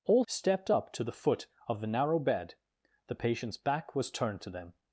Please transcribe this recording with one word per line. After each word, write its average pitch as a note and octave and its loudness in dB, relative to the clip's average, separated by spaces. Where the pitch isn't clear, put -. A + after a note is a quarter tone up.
All A#3+ 6
stepped - 0
up C#3+ 2
to - -4
the A2+ -2
foot - 0
of G#2 -2
the A2 -4
narrow C#3+ 0
bed. G#2+ 0
The - -6
patient's A#2 -2
back C#3+ -4
was C3 0
turned G#2+ -2
to G#2 -12
them. F2+ -10